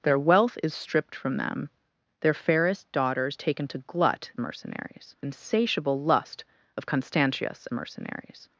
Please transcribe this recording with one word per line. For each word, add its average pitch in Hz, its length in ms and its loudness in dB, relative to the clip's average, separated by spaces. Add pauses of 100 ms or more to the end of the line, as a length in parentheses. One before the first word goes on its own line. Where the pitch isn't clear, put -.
Their 139 160 4
wealth 185 440 4
is 160 100 -2
stripped - 420 -2
from 135 220 -4
them, 143 320 -4 (520)
their 156 120 4
fairest 170 580 0
daughters 131 440 0
taken 147 320 -2
to 131 200 -8
glut - 500 0
mercenaries - 840 -10
insatiable 147 800 -2
lust 143 440 0 (320)
of - 100 -8
Constantius - 840 0
mercenaries. - 800 -10 (100)